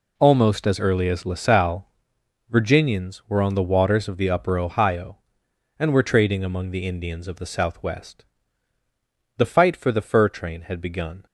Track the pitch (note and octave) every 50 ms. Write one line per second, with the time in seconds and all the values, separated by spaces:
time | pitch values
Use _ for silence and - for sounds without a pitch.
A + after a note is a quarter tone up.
0 | _ _ _ _ C#3+ C#3+ C#3+ C3 A2+ G#2+ G#2 - - G#2 G2 - G2+ G2 F#2 F2+
1 | F#2 F2+ F2+ F2 - F#2 F2+ - - - A#2 G2+ F2 E2+ E2+ F#2+ - _ _ _
2 | _ _ _ _ _ _ _ _ _ _ - A#2 A2 G#2 C3+ D#3 D#3 C#3 A2 F#2+
3 | F2+ F#2 F#2+ - _ _ G#2 G2+ G2 G2+ G2 G2 F#2 F2 F#2+ F#2 F#2+ F#2+ G#2 A2
4 | G#2 - F#2+ F2 F#2+ F#2 F2+ F2 - F#2+ F#2 F2+ F2 F2 - - G#2+ G2 F2+ F2
5 | F2 F2+ F2+ _ _ _ _ _ _ _ _ _ _ _ _ _ D3+ D#3+ C#3 C3+
6 | B2+ - - A#2 G#2+ G2 G2 F#2+ F#2+ F#2 F#2 F#2 F#2 F#2 F2+ F#2 F2+ F#2 F2+ F2
7 | E2+ E2+ E2 E2+ F2 F#2+ E2+ - F2+ - - - F2+ E2+ - - - F2+ - -
8 | - - - _ _ _ _ _ _ _ _ _ _ _ _ _ _ _ _ _
9 | _ _ _ _ _ _ _ - A#2+ - - E3+ F3 F#3 E3 - - C3 A2 G#2+
10 | - - - A2+ G#2+ G#2 - - - E2+ D#2+ E2 E2+ - F#2 F2 F2 F2+ E2+ F2+
11 | E2+ D#2+ E2+ G2 - _